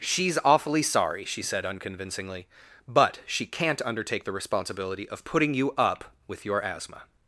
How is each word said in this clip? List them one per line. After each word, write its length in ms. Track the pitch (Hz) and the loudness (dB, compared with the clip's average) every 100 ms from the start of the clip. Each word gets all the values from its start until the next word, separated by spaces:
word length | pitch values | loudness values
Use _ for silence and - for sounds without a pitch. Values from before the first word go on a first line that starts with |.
"She's 360 | - - 185 147 | -2 0 2 4
awfully 380 | 139 151 - 156 | 6 6 6 0
sorry," 440 | 147 110 85 87 | 2 2 2 -2
she 180 | 95 - | -6 -6
said 200 | - 101 | -4 -2
unconvincingly, 840 | 92 95 98 92 95 95 95 92 - - - - - | -2 -6 -8 -8 -8 -8 -8 -10 -12 -20 -20 -20 2
"but 320 | 131 113 - - | 6 6 2 -6
she 180 | - | -4
can't 380 | 113 - 165 147 | -4 -2 0 0
undertake 400 | 120 113 104 107 | -2 -4 -2 -4
the 80 | - | -4
responsibility 760 | 95 - 104 90 92 92 95 101 | -6 -2 -2 -2 -6 -4 -6 -8
of 140 | - | -10
putting 300 | - 160 151 | -2 2 2
you 200 | 131 135 - | 2 0 4
up 380 | 110 92 - _ - | 2 2 -10 _ -14
with 160 | 95 | -10
your 180 | 104 101 | -2 -2
asthma." 400 | 98 82 - - - _ | -2 -6 -10 -14 -20 _